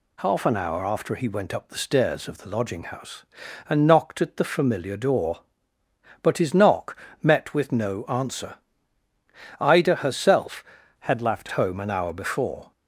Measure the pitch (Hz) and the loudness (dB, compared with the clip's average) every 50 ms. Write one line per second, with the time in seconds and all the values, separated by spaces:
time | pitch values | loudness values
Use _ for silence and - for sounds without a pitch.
0 | _ _ _ - - - 196 - - 151 117 98 90 82 80 90 95 98 107 104 | _ _ _ -6 -2 -2 -2 0 0 0 0 0 -2 -2 -4 -2 -2 -2 -4 -4
1 | - - 113 98 131 113 101 107 98 87 - - _ _ - - - - - 135 | -4 -8 -6 -4 -4 -4 -4 -6 -6 -4 -8 -8 _ _ -10 -10 -4 0 2 2
2 | 113 85 73 78 - - 80 - - 92 98 110 120 - 98 85 82 - - - | 2 2 -2 -6 -8 -12 -14 -14 -14 -6 -4 -4 -4 -4 -6 -10 -10 -12 -14 -14
3 | - - - - _ _ _ - - - - - - - 156 147 147 156 165 156 | -14 -16 -18 -18 _ _ _ -20 -18 -16 -16 -18 -6 -2 2 4 6 6 6 6
4 | - _ - - 170 - _ - 175 - - - 143 127 110 90 87 95 98 104 | 4 _ -4 -4 -4 -4 _ -6 -4 -4 -2 0 0 0 0 0 -4 -8 -8 -4
5 | 123 139 135 107 85 80 85 - _ _ _ _ _ _ _ _ _ _ _ _ | -2 0 0 0 0 -2 -4 -6 _ _ _ _ _ _ _ _ _ _ _ _
6 | _ - - _ - 165 151 - 175 139 - 180 208 185 104 85 - - - - | _ -20 -20 _ 0 0 2 2 -2 2 4 6 6 6 6 2 -4 -14 -16 -16
7 | - - - _ - 151 156 135 - - - 147 135 - 131 117 107 98 98 101 | -20 -20 -16 _ 2 4 4 2 0 -4 -4 -4 -2 0 0 0 0 0 -2 -4
8 | 120 - 131 123 135 120 - - - - - _ _ _ _ _ _ _ _ _ | -4 -4 -4 -4 -4 -4 -8 -10 -12 -14 -16 _ _ _ _ _ _ _ _ _
9 | _ _ _ _ _ _ _ - - - - - - 143 160 175 165 185 170 - | _ _ _ _ _ _ _ -20 -20 -20 -8 0 4 6 6 6 6 4 0 0
10 | - 139 117 - - 196 185 131 - - - - - - - - _ _ _ _ | 0 -4 -4 2 4 4 4 4 2 -4 -16 -18 -20 -20 -20 -20 _ _ _ _
11 | - - 139 117 117 117 104 - - - - - 113 92 90 98 98 104 101 92 | -2 -2 -2 0 0 -2 -2 -2 -8 -6 -2 0 0 0 -2 -4 -4 -4 -2 -2
12 | 90 85 82 85 95 - - 147 127 92 65 - - - _ _ _ | -2 -4 -6 -6 -8 -6 -4 -2 -4 -4 -4 -10 -16 -20 _ _ _